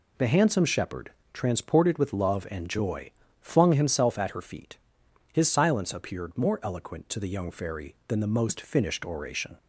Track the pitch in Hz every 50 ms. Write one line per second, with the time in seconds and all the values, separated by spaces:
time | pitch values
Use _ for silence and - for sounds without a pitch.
0 | _ _ _ _ 131 117 127 185 214 208 - 190 170 - - 127 92 - 64 64
1 | 58 - - _ _ _ - - - 127 120 110 - - - 156 170 175 165 -
2 | 143 - - 98 98 95 101 101 92 - 101 92 85 87 - 107 107 92 80 71
3 | 65 - _ _ _ _ _ _ _ - - 165 170 180 160 139 147 139 - -
4 | 127 120 - 104 98 92 - 90 - - - - - _ - _ _ _ _ _
5 | _ _ _ _ _ _ _ 160 165 - - 143 151 170 143 104 90 - - 87
6 | - - 101 90 87 82 - - 127 190 214 - - 107 87 85 _ - 85 80
7 | - _ - 110 101 92 95 98 87 85 - - 92 82 80 76 76 - - _
8 | _ - 117 107 107 104 110 120 117 110 - - - - - 147 107 80 - -
9 | - 90 85 76 73 65 65 - - - 87 - _